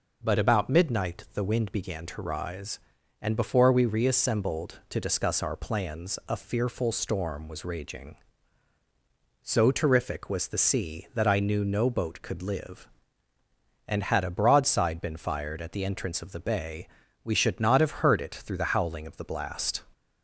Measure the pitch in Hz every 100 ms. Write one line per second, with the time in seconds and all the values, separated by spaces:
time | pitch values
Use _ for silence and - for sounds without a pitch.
0 | _ _ 113 104 104 110 - 147 160 113
1 | 90 - - - 98 113 107 104 95 80
2 | 85 - 95 76 82 92 104 - _ _
3 | _ _ 110 110 113 127 127 127 123 110
4 | 127 127 - 107 95 80 85 - _ 117
5 | 92 - 92 82 80 78 - 107 90 78
6 | 90 - - 117 - 120 120 - 120 -
7 | - 98 85 76 78 78 90 85 71 64
8 | 69 - _ _ _ _ _ _ _ _
9 | _ _ _ _ - 123 113 135 147 127
10 | - 78 - 95 - 101 - 127 85 80
11 | - 113 107 101 101 104 101 101 123 117
12 | 82 - - 87 92 98 - 90 - _
13 | _ _ _ _ _ _ _ _ - 104
14 | 95 110 90 87 107 143 131 - 87 82
15 | 85 78 - 76 73 78 82 98 95 101
16 | 92 82 - 87 101 104 80 80 - -
17 | _ _ - 110 120 95 110 135 156 -
18 | 151 107 73 - - 95 - 110 85 78
19 | 78 - - 78 73 - - - - _
20 | _ _